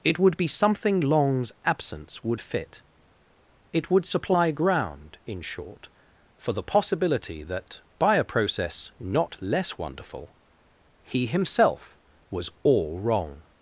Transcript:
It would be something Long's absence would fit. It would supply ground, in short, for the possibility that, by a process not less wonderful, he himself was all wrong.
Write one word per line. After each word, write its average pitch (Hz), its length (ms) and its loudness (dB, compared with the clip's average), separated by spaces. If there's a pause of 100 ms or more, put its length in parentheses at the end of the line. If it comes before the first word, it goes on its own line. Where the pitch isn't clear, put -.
It - 140 2
would 180 200 4
be 175 100 0
something 208 520 2
Long's 135 520 2 (120)
absence - 600 -4
would 113 180 -2
fit. - 440 -8 (880)
It 165 180 -2
would 185 160 4
supply 170 460 2
ground, 123 760 -2
in 95 160 -8
short, - 480 -12 (480)
for - 160 -4
the 98 100 -4
possibility 151 800 0
that, 90 360 -8 (180)
by 196 200 4
a 123 60 2
process - 760 -2
not 117 420 -2
less 117 360 -2
wonderful, 71 580 -12 (680)
he 127 220 -2
himself 170 720 2 (320)
was 87 220 -6 (120)
all 90 360 4
wrong. 87 420 -2 (200)